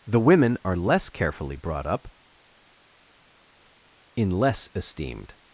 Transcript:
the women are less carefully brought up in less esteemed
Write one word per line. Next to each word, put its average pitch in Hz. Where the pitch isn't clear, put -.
the 113
women 123
are 92
less 110
carefully 71
brought 71
up 92
in 104
less 113
esteemed 62